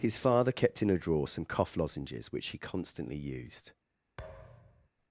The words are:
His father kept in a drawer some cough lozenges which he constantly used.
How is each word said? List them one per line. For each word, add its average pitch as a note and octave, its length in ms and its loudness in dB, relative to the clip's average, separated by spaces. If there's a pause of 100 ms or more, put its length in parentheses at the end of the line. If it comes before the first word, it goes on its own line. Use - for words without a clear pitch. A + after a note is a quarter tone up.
His A2+ 160 0
father B2 340 6
kept - 300 2
in G#2 80 4
a F#2 80 6
drawer D#2 320 2
some - 160 -4
cough - 320 0
lozenges C#2 560 -4
which - 160 -6
he - 100 -8
constantly D2 600 -6
used. C2 560 -8 (1400)